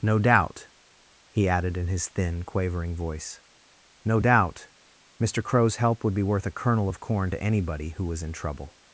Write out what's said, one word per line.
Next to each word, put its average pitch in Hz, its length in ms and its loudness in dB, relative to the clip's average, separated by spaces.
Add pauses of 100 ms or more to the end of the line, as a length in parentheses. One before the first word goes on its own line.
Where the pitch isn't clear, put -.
"No 110 140 4
doubt" 107 500 4 (600)
he 101 180 2
added 90 300 0
in 87 100 -2
his 90 220 -2
thin, 87 320 -2
quavering 87 540 -4
voice 80 440 -8 (640)
"no 110 160 2
doubt 110 520 2 (500)
Mister 113 220 0
Crow's 117 340 2
help 117 300 0
would 101 80 0
be 101 100 0
worth 98 220 0
a 92 60 -4
kernel 110 360 0
of 92 140 -4
corn 95 320 -2
to - 120 -4
anybody 82 500 -2
who 92 120 -8
was 85 180 -4
in 80 120 -6
trouble. 69 420 -8 (180)